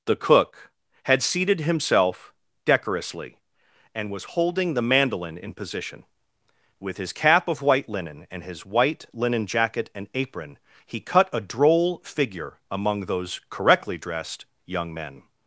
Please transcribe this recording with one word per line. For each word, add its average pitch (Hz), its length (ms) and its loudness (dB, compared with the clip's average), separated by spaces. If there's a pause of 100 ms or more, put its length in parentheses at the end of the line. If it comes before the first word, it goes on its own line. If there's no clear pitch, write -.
The 110 100 2
cook - 560 4 (320)
had 131 180 4
seated 180 400 0
himself 123 720 2 (320)
decorously 87 720 -2 (560)
and 107 160 -6
was 101 140 -8
holding 175 500 -2
the 123 80 0
mandolin 113 560 0
in 92 160 -12
position. - 500 -10 (760)
With 95 180 -6
his 92 160 -6
cap 160 340 4
of 160 140 -4
white 139 260 2
linen 85 440 -8
and 90 120 -10
his 85 220 -12
white 123 480 0
linen 117 340 -2
jacket 113 480 -2
and 98 200 -10
apron, 82 440 -8 (280)
he 113 140 -8
cut 185 320 2
a 117 80 -2
droll 165 640 2
figure 92 540 -6 (120)
among 101 320 -2
those 90 380 -4 (100)
correctly 104 480 2
dressed 82 480 -8 (200)
young 85 280 -4
men. 76 320 -10 (240)